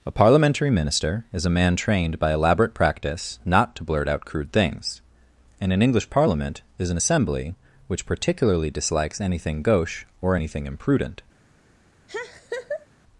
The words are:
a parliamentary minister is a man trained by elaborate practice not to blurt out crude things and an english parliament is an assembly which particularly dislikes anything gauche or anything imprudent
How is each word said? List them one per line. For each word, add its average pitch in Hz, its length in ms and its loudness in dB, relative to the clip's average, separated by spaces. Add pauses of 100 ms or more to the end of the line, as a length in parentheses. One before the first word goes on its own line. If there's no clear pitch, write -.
a - 80 -8
parliamentary 143 600 4
minister 85 600 0
is 90 140 -4
a 90 40 2
man 90 260 4
trained 87 420 -2
by 78 160 0
elaborate 82 400 2
practice - 720 -2
not 95 300 2
to - 80 -14
blurt 76 260 -2
out 71 160 -4
crude 73 260 -6
things - 480 -2 (600)
and 92 120 -2
an 95 120 4
english 120 260 2
parliament 80 540 0 (160)
is 90 100 -2
an 87 80 -2
assembly 85 600 -2 (320)
which 92 160 -4
particularly 90 680 0
dislikes 78 480 -4
anything 85 420 -4
gauche 85 440 0 (160)
or 92 160 0
anything 78 320 -4
imprudent 71 560 -2 (2000)